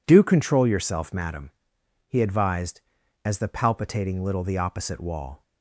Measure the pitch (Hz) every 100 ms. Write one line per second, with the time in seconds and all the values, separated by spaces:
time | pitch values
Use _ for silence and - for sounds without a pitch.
0 | - 185 202 175 - 139 127 98 - 82
1 | 82 95 85 78 69 _ _ _ _ _
2 | _ 127 107 104 95 87 87 - _ _
3 | _ _ 107 101 104 - 120 113 107 110
4 | 95 92 95 92 92 92 90 - - 90
5 | 85 80 67 67 _ _